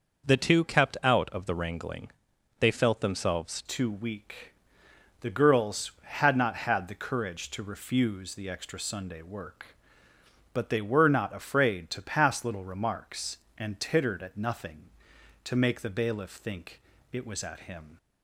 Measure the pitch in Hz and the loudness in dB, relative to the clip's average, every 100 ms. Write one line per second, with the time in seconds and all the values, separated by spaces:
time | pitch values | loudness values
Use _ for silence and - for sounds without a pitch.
0 | _ _ 139 131 - 170 165 - 139 - | _ _ 4 4 6 4 6 4 4 2
1 | 131 117 80 98 95 85 85 85 85 82 | 4 4 2 -4 -4 -2 -2 -4 -6 -8
2 | - _ _ _ _ _ 117 - 120 110 | -12 _ _ _ _ _ 2 4 2 2
3 | 101 92 98 85 80 - - - 120 101 | -2 0 0 0 -4 -10 -8 -2 -2 -2
4 | 117 104 _ - - _ _ _ _ - | -8 -8 _ -20 -20 _ _ _ _ -20
5 | _ _ 120 98 147 127 107 - - _ | _ _ -6 4 6 6 2 -6 -10 _
6 | - - 147 131 117 104 - 104 87 - | -14 2 4 4 0 -2 0 0 0 -10
7 | - 127 101 82 - - 101 98 - 127 | -6 -4 -4 -8 -10 -10 -10 -12 -2 0
8 | 117 95 92 - 95 90 - 92 - 104 | 0 -2 -12 -10 -8 -10 -10 -8 -8 -6
9 | 92 82 82 101 78 _ - _ _ _ | -8 -10 -12 -12 -12 _ -20 _ _ _
10 | _ _ _ _ _ 127 110 113 104 139 | _ _ _ _ _ -4 0 -2 2 6
11 | 156 135 101 101 - 139 131 92 82 - | 6 6 0 -6 -2 4 4 2 -8 -12
12 | - 156 143 - 120 101 92 92 113 95 | -4 4 4 4 -6 -6 -8 -2 -2 -2
13 | - - - - _ _ 110 101 - 160 | -8 -10 -10 -10 _ _ -6 -4 2 2
14 | 131 87 92 104 113 117 - 78 - - | 2 -4 -8 -4 -4 -4 -10 -14 -20 -20
15 | _ - - _ - 123 123 120 117 98 | _ -20 -20 _ -2 2 2 0 -6 -2
16 | 117 107 92 - - 92 - - _ _ | -2 -2 -8 -10 -10 -10 -12 -20 _ _
17 | _ 127 113 98 85 82 - 87 76 85 | _ -10 -8 -10 -10 -12 -14 -14 -14 -20
18 | _ _ | _ _